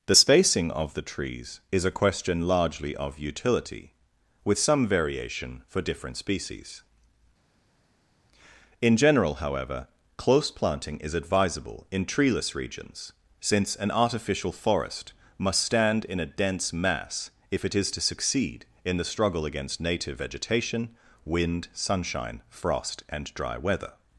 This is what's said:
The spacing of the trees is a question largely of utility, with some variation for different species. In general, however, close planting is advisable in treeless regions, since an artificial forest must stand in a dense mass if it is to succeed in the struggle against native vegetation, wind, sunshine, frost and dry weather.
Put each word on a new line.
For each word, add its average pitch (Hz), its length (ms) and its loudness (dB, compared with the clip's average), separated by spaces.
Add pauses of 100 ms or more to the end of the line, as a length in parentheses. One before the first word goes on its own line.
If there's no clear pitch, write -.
The - 80 6
spacing 139 580 6
of 76 220 -4
the 76 80 -4
trees 62 580 -10 (140)
is 90 100 2
a 92 80 2
question 87 560 0
largely 76 480 0
of 71 240 -8
utility, 73 720 -4 (540)
with 101 120 4
some 139 300 4
variation 67 800 -2
for 92 140 -4
different 73 340 -4
species. - 680 -6 (2000)
In 113 140 8
general, 117 380 6
however, 67 520 -4 (320)
close 139 320 4
planting 76 480 -2
is 78 160 -6
advisable 85 760 0
in 95 140 0
treeless 131 500 0
regions, - 580 -10 (280)
since 101 340 2
an 101 160 -2
artificial 107 600 0
forest - 640 0 (240)
must 95 260 0
stand 110 400 2
in 92 160 -4
a 76 60 -2
dense 95 480 -2
mass 85 560 -2 (200)
if 95 140 -2
it 95 100 -2
is 101 180 2
to 82 80 -8
succeed - 680 -2 (180)
in 90 140 0
the 85 60 -2
struggle 85 420 0
against 71 340 -6
native 85 380 -2
vegetation, 113 760 -2 (340)
wind, 85 480 0
sunshine, 65 760 -4
frost - 640 -4
and 73 260 -8
dry 60 220 -6
weather. 85 340 -2 (260)